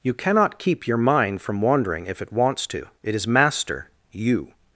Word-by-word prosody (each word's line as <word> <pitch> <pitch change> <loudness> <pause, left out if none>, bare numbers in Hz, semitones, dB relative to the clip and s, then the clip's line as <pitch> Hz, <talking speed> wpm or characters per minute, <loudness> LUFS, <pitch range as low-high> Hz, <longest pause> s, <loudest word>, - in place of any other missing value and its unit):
You 130 -2 0
cannot 205 - +2
keep 175 -10 -2
your 120 -1 +1
mind 115 -6 +2
from 100 -1 -5
wandering, 115 - +1
if 95 - -8
it - - -10
wants 125 +3 +1
to; - - -8 0.2
it 110 - -4
is 110 0 -3
master, 135 +5 +2 0.2
you. 115 +4 -2
120 Hz, 190 wpm, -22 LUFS, 105-145 Hz, 0.2 s, cannot